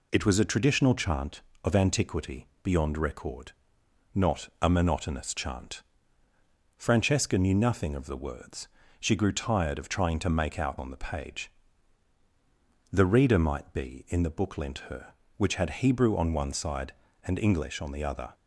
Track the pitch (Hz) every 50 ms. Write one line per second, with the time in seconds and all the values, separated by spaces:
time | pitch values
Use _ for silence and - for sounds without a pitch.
0 | _ _ - 92 - 107 92 101 107 - - 113 104 - - - 143 127 123 -
1 | - 95 82 67 71 76 - - _ _ _ _ - 90 87 101 95 95 - -
2 | 95 - - 85 - - 67 65 - _ _ _ _ 98 90 82 78 78 76 76
3 | 78 76 - - - 76 65 65 - - - _ _ _ _ _ _ _ _ _
4 | _ _ _ 101 92 85 73 - - - _ _ - 85 87 90 87 87 76 -
5 | - - 71 62 - - - - - 73 65 62 - - - - _ _ _ _
6 | _ _ _ _ _ _ _ _ _ _ _ _ _ _ _ _ - - 117 113
7 | - - 147 135 - - - 98 92 95 95 101 113 120 110 - - 78 71 69
8 | 65 - 69 65 69 67 60 - - - - - - _ _ _ _ _ _ _
9 | - - 113 82 104 98 92 - - - 113 98 85 76 71 73 - - - -
10 | 92 85 82 80 - 87 80 80 78 73 - - 76 71 69 - 67 64 67 -
11 | - - - 78 65 67 69 - - - _ _ _ _ _ _ _ _ _ _
12 | _ _ _ _ _ _ _ _ _ _ _ _ _ _ _ _ _ _ - 95
13 | 98 92 101 127 139 127 113 87 80 76 71 71 - - _ 78 67 64 65 65
14 | - _ 87 87 85 80 78 - 95 90 - - 73 67 65 - - - 64 65
15 | - - _ _ _ _ _ - 101 92 - - 90 73 - - - 135 131 120
16 | 127 113 101 87 82 82 80 76 71 69 71 - - 82 71 67 67 - - _
17 | _ _ _ _ - - 92 87 107 104 98 78 69 67 - - 80 71 69 73
18 | 73 71 65 65 62 57 - _ _